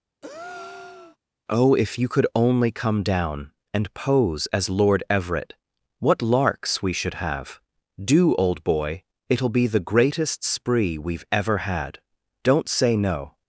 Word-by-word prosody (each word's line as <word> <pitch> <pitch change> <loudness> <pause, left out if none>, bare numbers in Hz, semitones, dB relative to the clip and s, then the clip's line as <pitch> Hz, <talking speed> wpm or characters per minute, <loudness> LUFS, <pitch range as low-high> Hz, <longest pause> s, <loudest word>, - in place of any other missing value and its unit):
Oh, 125 +5 +5
if 110 +2 -1
you 125 0 0
could 135 +2 +2
only 120 0 +3
come 110 -4 -2
down 80 -7 -3 0.2
and 105 -1 -3
pose 120 - +1
as 95 -1 0
Lord 100 0 +2
Everett! 90 -4 -2 0.5
What - - +2
larks 125 +1 +1
we 95 -2 -1
should - - -3
have! - - -6 0.4
Do, 160 - +4
old 90 -1 0
boy; 75 +4 -2 0.3
it'll 125 -2 0
be 125 0 +3
the 110 -5 -2
greatest 140 +7 +2
spree 110 -10 0
we've 85 +2 -7
ever 105 0 +1
had. 85 -6 -5 0.4
Don't 135 +6 +3
say 120 -4 +2
'no.' 90 -9 -3
105 Hz, 140 wpm, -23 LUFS, 90-125 Hz, 0.5 s, Oh